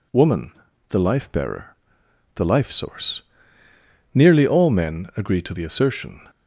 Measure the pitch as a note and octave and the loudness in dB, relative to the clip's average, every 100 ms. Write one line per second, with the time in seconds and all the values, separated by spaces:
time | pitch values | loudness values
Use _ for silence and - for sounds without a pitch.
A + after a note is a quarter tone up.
0 | _ A#2+ D#3+ F#2 A#1 _ _ _ _ G2+ | _ 2 2 2 -6 _ _ _ _ 0
1 | F2+ C3+ - - B1+ G1+ - _ _ _ | 2 0 -4 -6 -4 -8 -14 _ _ _
2 | _ _ _ - E2+ C3 B2 - - - | _ _ _ -4 0 0 0 -6 -10 -10
3 | - - _ _ _ _ _ _ _ _ | -10 -10 _ _ _ _ _ _ _ _
4 | _ C3 E3 D#3 C#3+ E3+ E3+ G2 E2 D#2+ | _ 4 6 6 4 2 2 2 -2 -6
5 | F#2 - G2 F#2 - F2+ D#2+ - C3+ - | -10 -10 -2 -4 -4 -8 -8 0 0 -2
6 | B1 - - _ | -14 -18 -20 _